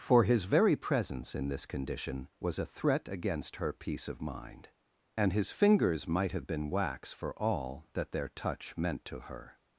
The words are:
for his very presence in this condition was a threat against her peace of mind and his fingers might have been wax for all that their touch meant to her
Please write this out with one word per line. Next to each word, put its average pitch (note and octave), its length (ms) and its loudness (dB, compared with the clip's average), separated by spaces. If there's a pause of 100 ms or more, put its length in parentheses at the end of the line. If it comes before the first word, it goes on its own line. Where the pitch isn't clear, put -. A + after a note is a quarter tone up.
for A#2+ 220 6
his G2+ 220 4
very D#3+ 300 4
presence E2 600 -2
in C#2 120 -2
this C#2 200 -4
condition C2+ 600 -4 (120)
was E2+ 180 -2
a F2+ 80 -2
threat - 420 -2
against F2 500 -4
her D#2+ 140 -2
peace - 360 -6
of C2 120 -6
mind A1+ 500 -8 (480)
and G2+ 160 4
his G2+ 180 0
fingers C3+ 560 4
might F2 240 2
have C#2+ 160 -4
been D2+ 220 -2
wax E2 420 -2
for - 260 -6
all D2+ 560 -4
that E2 180 -4
their C#2+ 180 -2
touch - 480 -6
meant E2 280 -2
to C2 140 -8
her A1+ 400 -14 (180)